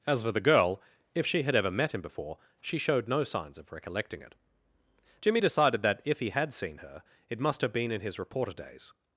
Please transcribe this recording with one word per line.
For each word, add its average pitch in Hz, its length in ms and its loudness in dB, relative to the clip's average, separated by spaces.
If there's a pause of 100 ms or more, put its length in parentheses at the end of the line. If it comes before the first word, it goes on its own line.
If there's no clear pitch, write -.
As 131 160 2
for 113 80 0
the 101 100 0
girl, 98 400 6 (320)
if 165 120 0
she 165 180 0
had 131 120 0
ever 98 160 4
met 127 220 0
him 101 80 -6
before, 78 360 -10 (240)
she - 160 -6
showed 131 300 0
no 139 160 0
signs 76 340 -6
of 78 140 -18
recollecting 87 500 -6
it. 60 140 -20 (840)
Jimmy 220 200 4
decided 143 420 4
that, 101 240 2
if 147 140 0
he 113 100 -2
had 143 240 -2
seen 78 260 -6
her, 71 220 -16 (280)
it 113 100 -6
must 147 220 0
have 123 120 0
been 117 180 0
in 104 100 -4
his 98 180 -6
reporter 101 320 -4
days. - 420 -16 (220)